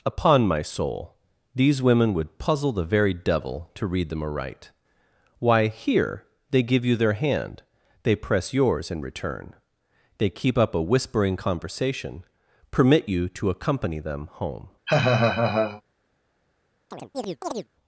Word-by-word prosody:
"Upon 140 - +5
my 80 -5 0
soul, - - -6 0.4
these 135 +1 +3
women 120 -4 +5
would 80 -1 -5
puzzle 145 -3 0
the 90 -7 -3
very 105 +2 +3
Devil 85 -2 -3
to 115 - -5
read 90 -4 -2
them 80 0 -5
aright. 75 -3 -8 0.7
Why, 115 -2 +4
here, 110 +1 -1 0.2
they 130 -1 +4
give 125 +1 +2
you 120 -1 +3
their 115 -2 +2
hand, 105 - -2 0.4
they - - +3
press - - -2
yours 130 -2 +1
in 85 -4 -6
return, 65 -2 -9 0.6
they - - +1
keep 130 -1 -1
up 110 -2 +3
a 85 - 0
whispering 105 -1 +1
conversation, 95 +2 -4 0.5
permit 140 +1 +5
you 90 -2 -1
to 95 +1 -2
accompany 100 - -3
them 75 -1 -8
home. - - -9
105 Hz, 130 wpm, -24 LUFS, 85-125 Hz, 0.7 s, Upon